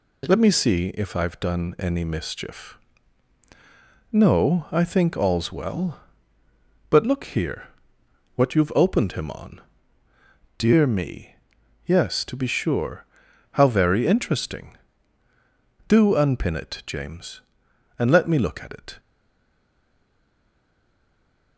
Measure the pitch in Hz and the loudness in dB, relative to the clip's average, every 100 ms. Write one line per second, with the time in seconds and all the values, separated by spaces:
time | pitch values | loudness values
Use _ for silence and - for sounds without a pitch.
0 | _ _ - 196 226 - 123 87 90 - | _ _ 0 4 4 4 2 0 -2 -4
1 | 85 90 87 - 90 87 87 - 90 87 | -6 -2 -4 -2 -2 -2 -4 -4 -4 -2
2 | 82 80 - - - - - - _ _ | -2 -6 -8 -12 -12 -14 -20 -20 _ _
3 | _ _ _ _ _ - _ _ _ _ | _ _ _ _ _ -20 _ _ _ _
4 | _ 214 208 90 107 175 - 165 175 190 | _ 4 4 6 4 0 -2 -2 0 2
5 | 170 - 95 87 82 - 87 160 185 - | 0 0 0 0 -4 -8 -8 -4 -6 -6
6 | _ _ _ _ _ _ _ _ _ 151 | _ _ _ _ _ _ _ _ _ 2
7 | 220 269 - - 82 - - _ _ _ | 4 -4 -2 -4 -4 -8 -14 _ _ _
8 | _ _ _ - - 156 151 131 185 180 | _ _ _ -2 0 2 2 2 2 2
9 | 98 - 80 - - - _ _ _ _ | -2 -4 -8 -10 -14 -20 _ _ _ _
10 | _ _ _ _ _ _ 113 160 139 101 | _ _ _ _ _ _ 2 4 4 0
11 | 82 - - _ _ _ _ _ - 180 | -4 -10 -20 _ _ _ _ _ 0 0
12 | 110 - - 131 127 - 165 117 71 - | 0 -4 -8 -6 -4 -4 -2 -2 -4 -10
13 | _ _ _ _ _ - 143 107 90 101 | _ _ _ _ _ 2 4 4 2 2
14 | 123 226 - 135 - - - - _ _ | 2 0 0 -6 -4 -12 -14 -20 _ _
15 | _ _ _ _ _ _ _ _ _ 220 | _ _ _ _ _ _ _ _ _ 4
16 | 208 165 147 127 90 78 69 - - 73 | 6 2 0 0 -2 -4 -8 -16 -12 -10
17 | 71 85 - - _ _ _ _ _ - | -10 -14 -18 -20 _ _ _ _ _ -4
18 | 120 165 160 156 92 - - - - - | 4 4 4 0 0 -4 -16 -16 -16 -20
19 | _ _ _ _ _ _ _ _ _ _ | _ _ _ _ _ _ _ _ _ _
20 | _ _ _ _ _ _ _ _ _ _ | _ _ _ _ _ _ _ _ _ _
21 | _ _ _ _ _ | _ _ _ _ _